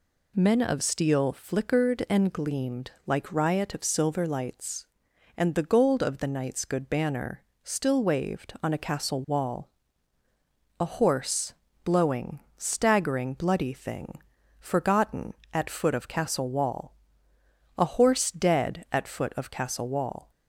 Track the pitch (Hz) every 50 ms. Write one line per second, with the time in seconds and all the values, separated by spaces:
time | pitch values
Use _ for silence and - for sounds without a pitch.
0 | _ _ _ _ _ _ _ 196 180 202 226 240 247 - - 139 - - - -
1 | 170 156 151 139 139 135 - - - - 175 208 - - 254 247 247 247 247 233
2 | - - 202 202 196 190 - - 151 147 143 135 131 127 123 123 127 - - _
3 | _ - 139 147 - - - 156 151 165 180 196 202 - - 156 - - - -
4 | 156 156 151 185 175 160 147 131 127 - - _ - - - - - _ _ _
5 | _ _ _ _ _ _ _ - 175 175 160 175 151 _ - 233 262 269 269 254
6 | - - 139 135 147 139 139 135 131 127 - - - _ 139 131 135 - 139 147
7 | 156 151 139 123 131 - - - _ _ _ _ _ - - - - 269 277 269
8 | 226 185 156 131 - - - - - - - - - 160 156 151 - - 151 143
9 | - - 147 135 131 - 143 143 135 123 120 - - _ _ _ _ _ _ _
10 | _ _ _ _ _ _ _ _ _ _ _ _ _ _ _ _ 170 165 - -
11 | 240 180 143 127 - - - - - - - _ _ _ _ _ _ 170 175 180
12 | 175 147 135 120 - - - 147 _ _ _ _ - - - - - 220 214 208
13 | 165 151 135 127 127 131 135 - 170 180 190 180 143 127 131 - - 113 117 -
14 | - - - - - _ _ _ _ _ _ _ - - - 175 - 196 196 214
15 | 214 - - - - - - _ - _ - 160 156 - - - - 160 143 123
16 | - - - - 160 - - - 131 127 127 139 143 123 117 - - - _ _
17 | _ _ _ _ _ _ _ _ _ _ _ _ _ _ _ - 180 - - -
18 | 240 254 262 - - - - 165 - 175 170 147 120 - - 170 - _ - 135
19 | - - - - 139 - - - 127 - - - 131 123 - - 120 123 135 139
20 | 131 120 - - - _ _ _ _